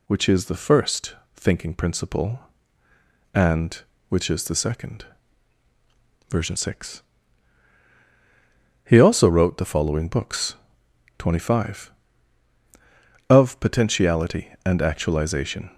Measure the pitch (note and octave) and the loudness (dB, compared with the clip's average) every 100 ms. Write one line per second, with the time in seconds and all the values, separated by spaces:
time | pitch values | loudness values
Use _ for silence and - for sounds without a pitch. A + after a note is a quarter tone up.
0 | _ G2+ - F#2+ - - - D3 - - | _ 0 2 2 0 -8 2 2 2 -8
1 | - - _ - - F2 D#2+ D#2+ E2+ - | -10 -18 _ -4 -2 -2 -4 -4 -4 -4
2 | - E2 F2+ B2 - _ _ _ _ _ | -6 -6 -6 -8 -14 _ _ _ _ _
3 | _ _ _ G2+ F2 D#2+ E2 - _ _ | _ _ _ 0 2 0 -4 -10 _ _
4 | _ F#2 - D#2 - E2+ - A#2+ - A2 | _ -4 -2 -4 -4 -6 -6 -8 -12 -16
5 | - _ _ _ _ _ _ _ _ _ | -20 _ _ _ _ _ _ _ _ _
6 | _ _ _ F2 E2 - - - - - | _ _ _ -6 -4 -6 -8 -10 -16 -18
7 | _ _ _ _ _ _ _ _ _ _ | _ _ _ _ _ _ _ _ _ _
8 | _ _ _ _ _ _ _ _ - A#2 | _ _ _ _ _ _ _ _ 4 8
9 | E3+ A#3+ F#2+ E2+ E2+ - F#2 D#2 D2+ D2+ | 8 6 4 4 2 0 -4 -4 -2 -4
10 | E2+ - - - - - _ _ _ _ | -4 -6 -6 -8 -8 -10 _ _ _ _
11 | _ _ F2 E2+ - A#2 G#2 G2 - _ | _ _ -4 -2 0 -2 -2 -12 -18 _
12 | _ _ _ _ _ _ _ _ _ _ | _ _ _ _ _ _ _ _ _ _
13 | _ _ _ C3 B2+ - A#2 - A2 - | _ _ _ 6 6 -2 -2 0 -2 2
14 | F2 E2 E2+ E2+ - - F#2 F2 D#2 D#2 | 2 2 -2 -6 -10 -6 -2 0 0 -2
15 | - D#2 D#2 D2+ C#2 - - | -2 -2 -2 -4 -6 -8 -12